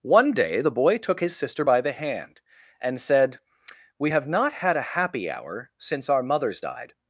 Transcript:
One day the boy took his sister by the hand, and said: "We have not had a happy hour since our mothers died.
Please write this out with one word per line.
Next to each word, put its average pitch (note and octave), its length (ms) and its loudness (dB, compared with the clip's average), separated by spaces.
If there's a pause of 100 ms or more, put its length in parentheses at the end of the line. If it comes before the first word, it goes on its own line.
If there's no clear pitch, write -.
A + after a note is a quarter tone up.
One A3 300 6
day G2+ 300 0
the D3 100 2
boy C#3 260 2
took F#3 220 -2
his F3 160 -2
sister D3 280 -6
by B2+ 200 6
the C#3+ 100 -2
hand, C3 480 -8 (400)
and B2+ 200 -4
said: C3+ 380 4 (600)
"We D3+ 140 0
have D3 180 0
not A3+ 240 0
had F3+ 240 0
a C3+ 180 -4
happy E3+ 340 -2
hour E2+ 480 -10
since C#3 320 -6
our C3+ 140 2
mothers C3 400 -2
died. B1+ 320 -10 (180)